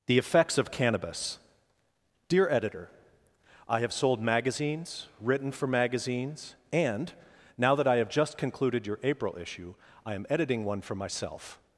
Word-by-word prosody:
The 125 - +5
Effects 165 +5 +5
of 135 - +2
Cannabis 115 -7 -1 0.9
Dear 190 +3 +6
Editor: 110 -3 -1 0.8
I 115 - +2
have 120 - 0
sold 130 -5 +2
magazines, 140 +8 -1
written 135 +4 0
for 140 +1 -3
magazines, 125 +3 -1 0.2
and, - - 0 0.5
now 130 +3 +5
that 145 -1 +1
I 125 -2 +6
have 115 -3 +1
just 150 0 +1
concluded 125 -5 -1
your 105 0 -5
April 140 -5 -1
issue, 90 +1 -11 0.3
I 105 - -5
am 100 +1 -8
editing 135 -8 +1
one 100 -2 -3
for 110 - -7
myself. 95 -2 -7
125 Hz, 150 wpm, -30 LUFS, 110-140 Hz, 0.9 s, Dear